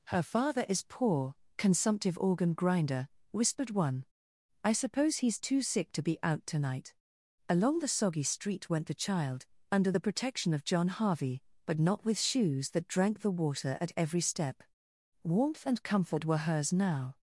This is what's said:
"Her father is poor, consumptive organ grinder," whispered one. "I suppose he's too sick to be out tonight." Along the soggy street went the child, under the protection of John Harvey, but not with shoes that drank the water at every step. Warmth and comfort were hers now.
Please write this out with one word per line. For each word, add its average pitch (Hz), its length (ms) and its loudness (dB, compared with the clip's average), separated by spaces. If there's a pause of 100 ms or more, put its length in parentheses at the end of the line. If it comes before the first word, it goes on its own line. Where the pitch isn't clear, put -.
"Her 180 180 0
father 262 440 0
is 190 160 -2
poor, 143 520 0 (220)
consumptive 202 600 2
organ 180 360 2
grinder," 156 540 0 (240)
whispered 233 380 -2
one. 143 360 0 (580)
"I 214 100 2
suppose 277 440 0
he's 233 220 0
too 269 220 0
sick - 320 -2
to 151 100 -2
be 160 200 0
out 156 220 -2
tonight." 139 480 -4 (540)
Along 226 320 4
the 302 80 -2
soggy 165 360 0
street - 460 -6
went 156 200 -2
the 156 60 -4
child, 143 520 -2 (240)
under 190 220 4
the 185 100 2
protection 202 540 -2
of 143 100 -2
John 175 240 2
Harvey, 170 540 -2 (240)
but 156 140 -2
not 180 260 2
with 220 140 0
shoes 143 500 0
that 170 180 -4
drank 202 340 0
the 208 100 0
water 147 500 -2
at 170 160 -4
every 170 240 0
step. - 420 -4 (600)
Warmth 240 420 0
and 254 180 -2
comfort 165 400 0
were 156 220 0
hers 156 260 0
now. 160 460 0 (140)